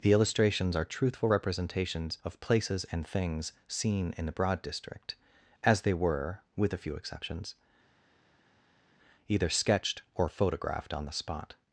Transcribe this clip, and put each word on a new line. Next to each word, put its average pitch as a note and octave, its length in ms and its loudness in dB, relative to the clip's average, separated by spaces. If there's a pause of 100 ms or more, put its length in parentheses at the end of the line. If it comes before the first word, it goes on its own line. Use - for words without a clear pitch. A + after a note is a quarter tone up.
The G2+ 100 6
Illustrations G#2 640 4
are D#2+ 100 2
truthful - 440 0
representations F2+ 960 0
of - 180 -8
places G#2+ 500 0
and E2+ 140 -2
things E2 480 -4 (140)
seen G2 500 -2
in E2+ 100 -4
the D#2+ 60 -4
Broad F#2 280 0
District, - 540 -12 (480)
as A2+ 180 6
they G2 140 2
were, E2 460 0 (140)
with G2+ 180 2
a F2 100 -6
few D2+ 120 -6
exceptions, E2 600 -10 (1700)
either" F#2+ 200 2 (140)
sketched - 400 0 (120)
or F2 140 2
photographed - 640 -2
on D2 140 -4
the C#2+ 60 -10
spot. - 420 -8 (180)